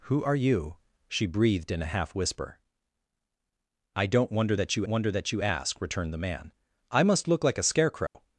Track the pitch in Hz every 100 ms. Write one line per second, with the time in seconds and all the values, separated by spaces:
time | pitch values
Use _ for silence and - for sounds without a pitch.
0 | - 143 143 143 131 107 76 - _ _
1 | _ - 101 95 113 95 78 85 78 101
2 | 82 98 90 - 69 - _ _ _ _
3 | _ _ _ _ _ _ _ _ _ 98
4 | 98 120 123 107 110 101 92 - 98 113
5 | 107 95 - 104 101 80 - - 90 -
6 | 82 80 90 76 - _ _ _ _ 123
7 | 196 190 - 165 143 - - - 156 -
8 | - - _